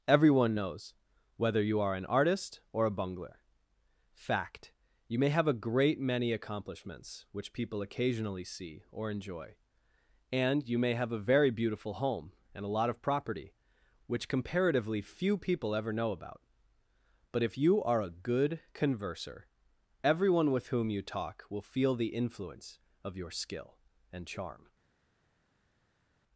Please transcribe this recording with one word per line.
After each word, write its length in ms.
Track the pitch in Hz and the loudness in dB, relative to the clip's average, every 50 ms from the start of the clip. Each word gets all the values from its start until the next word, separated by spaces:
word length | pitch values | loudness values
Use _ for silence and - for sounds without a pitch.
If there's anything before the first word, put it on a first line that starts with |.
| _ | _
Everyone 480 | - 139 147 156 151 139 131 120 113 110 | 6 6 8 8 8 8 8 6 4 2
knows 400 | 104 98 92 76 - - - _ _ _ _ _ _ _ _ _ | 0 -2 -4 -6 -8 -14 -18 _ _ _ _ _ _ _ _ _
whether 260 | - 113 113 107 110 | 0 0 2 2 2
you 200 | 104 107 107 104 | 2 2 2 2
are 120 | 101 98 95 | 2 2 0
an 120 | 92 92 | -2 -2
artist 560 | - 117 131 147 165 190 190 - - - - _ _ | 2 2 4 4 4 2 0 -4 -10 -12 -16 _ _
or 140 | - 110 113 | 0 0 0
a 60 | 110 | 2
bungler. 500 | 101 98 95 92 92 90 82 - - _ _ _ _ _ _ _ _ _ _ _ _ _ _ _ _ | 2 -2 -4 -4 -4 -8 -10 -12 -14 _ _ _ _ _ _ _ _ _ _ _ _ _ _ _ _
fact, 580 | - - - 113 98 87 - - - - - _ _ _ _ _ _ _ _ | -14 -4 -2 -2 -2 -2 -6 -12 -20 -20 -20 _ _ _ _ _ _ _ _
you 100 | 113 120 | 0 2
may 80 | 139 | 2
have 200 | 143 143 170 160 | 4 4 4 4
a 60 | 156 131 | 2 0
great 460 | 110 101 113 113 131 139 151 151 - | 0 -2 0 2 4 4 4 2 2
many 320 | 135 131 123 120 120 120 | 0 0 0 0 2 0
accomplishments 960 | 113 107 - - 107 104 - - 87 - - - 78 62 - - - - - _ - | 0 -2 -4 -6 -8 -8 -6 -8 -12 -10 -12 -12 -14 -12 -14 -16 -16 -16 -16 _ -10
which 180 | 101 - - | -8 -8 -8
people 300 | _ - 117 - 113 104 | _ -6 -6 -4 -4 -4
occasionally 640 | 101 98 - - 123 131 123 110 110 104 95 92 90 | -4 -6 -4 0 0 0 0 0 -2 -4 -4 -6 -8
see 380 | - - - 92 80 78 98 - _ | -10 -10 -10 -12 -12 -12 -16 -20 _
or 200 | - 110 110 107 | -10 -8 -6 -6
enjoy, 440 | 104 101 92 95 90 80 69 53 - _ _ _ _ _ _ _ _ _ _ _ _ _ _ _ | -6 -6 -8 -8 -10 -10 -10 -12 -16 _ _ _ _ _ _ _ _ _ _ _ _ _ _ _
and 340 | 127 131 127 127 139 147 135 | -2 0 0 2 0 0 0
you 100 | 117 120 | 0 0
may 160 | 120 123 123 117 | 2 2 2 2
have 180 | 120 123 113 | 0 -2 -2
a 140 | 117 110 101 | -4 -4 2
very 240 | 110 131 143 147 135 | 4 6 6 6 4
beautiful 460 | 113 104 117 113 107 - - 107 98 | 2 2 0 0 -2 -4 -6 -10 -6
home 360 | 92 135 135 117 87 76 98 - _ _ _ - | -2 -2 -2 -2 -2 -6 -12 -18 _ _ _ -10
and 80 | - 101 | -8 -6
a 120 | 101 104 | -2 0
lot 140 | 110 117 120 | 0 0 0
of 120 | 117 _ | -2 _
property 500 | - 139 139 143 - - 104 82 67 - _ _ _ _ _ _ _ _ _ _ _ | -2 -2 -2 -2 -2 -6 -8 -8 -8 -14 _ _ _ _ _ _ _ _ _ _ _
which 220 | - 120 120 - - | -6 -4 -4 -2 -2
comparatively 720 | - 131 123 - - 180 190 180 147 127 104 110 110 104 | -2 -2 -2 0 0 2 2 4 2 2 0 0 -2 -2
few 360 | 98 - - - 175 196 208 | -4 -6 -8 -2 0 0 0
people 380 | 185 - - 175 - - 107 107 | 0 0 -2 -2 0 0 -2 -2
ever 160 | 107 107 113 | 0 -2 -2
know 200 | 107 113 117 113 98 | -2 0 0 -2 -2
about; 280 | 78 73 69 - - _ _ _ _ _ _ _ _ _ _ _ _ _ _ _ _ _ _ - | -4 -8 -14 -14 -16 _ _ _ _ _ _ _ _ _ _ _ _ _ _ _ _ _ _ 0
but 100 | 120 117 | 0 0
if 140 | 110 - | 0 0
you 260 | 131 143 170 196 214 - | 2 4 4 4 4 4
are 180 | 117 120 113 | 2 2 2
a 140 | 101 90 85 | 2 -2 -8
good 460 | 87 90 120 120 127 143 147 165 160 _ _ | -8 -2 0 2 2 2 2 0 -6 _ _
converser, 800 | _ - 156 143 131 104 101 92 80 - - 73 - - - _ _ _ _ _ _ _ _ _ _ _ | _ 0 0 0 0 0 -4 -6 -6 -8 -10 -12 -12 -16 -18 _ _ _ _ _ _ _ _ _ _ _
everyone 480 | - 143 160 165 196 196 175 170 156 147 | 2 2 2 4 4 4 4 4 4 4
with 180 | 131 127 - | 2 0 0
whom 220 | - 131 120 113 110 | 0 -2 0 0 0
you 120 | 104 98 | -2 -2
talk 420 | - - - 98 85 80 - - - _ | -4 -6 -8 -6 -6 -8 -10 -16 -14 _
will 220 | 101 104 - - | -8 -8 -8 -4
feel 240 | - 131 131 135 131 | -2 2 2 2 2
the 200 | 117 117 107 - | 2 -2 -2 -2
influence 640 | 117 123 117 - - 98 85 65 57 - - - _ _ _ _ _ - | -2 -4 -4 -4 -8 -10 -10 -10 -14 -16 -18 -18 _ _ _ _ _ -12
of 140 | 101 92 | -10 -8
your 140 | 92 87 82 | -8 -10 -8
skill 480 | - - - - 98 78 - - _ _ _ _ _ _ _ _ - | -8 -10 -8 -8 -10 -10 -10 -14 _ _ _ _ _ _ _ _ -12
and 120 | 90 87 | -12 -10
charm. 440 | - - - 95 82 57 - - _ _ _ _ _ _ _ _ _ _ _ _ _ _ _ _ _ _ _ _ _ _ _ _ _ _ _ _ _ _ _ _ _ _ | -10 -8 -8 -8 -8 -10 -14 -20 _ _ _ _ _ _ _ _ _ _ _ _ _ _ _ _ _ _ _ _ _ _ _ _ _ _ _ _ _ _ _ _ _ _